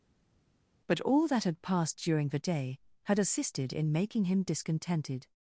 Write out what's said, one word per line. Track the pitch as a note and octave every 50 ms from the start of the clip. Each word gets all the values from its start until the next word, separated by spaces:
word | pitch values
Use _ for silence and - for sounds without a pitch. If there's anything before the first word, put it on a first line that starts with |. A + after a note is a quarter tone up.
| _ _ _ _ _ _ _ _ _ _ _ _ _ _ _ _ _
But | - C4 -
all | - - C4 D4 E4 D4
that | C#4 A3+ -
had | F#3 D#3 _
passed | - - F#3+ F3+ E3 D3+ - -
during | - E3+ D#3+ D3+ D3 C#3
the | D3 C#3+
day, | - F#3 E3+ D3 C3 B2+ C3 - - - - _ _
had | - G3+ G#3
assisted | G3 - - - C#4 - - - C3 B2+
in | - - D#3 D3+
making | D3+ D#3 G3 G#3+ - A3+ G3
him | F3 F#3+ G3
discontented. | F#3 - D#3+ - - - D#3+ D#3 - - F3 D#3 C#3+ - C3+ B2+ - _ _ _ _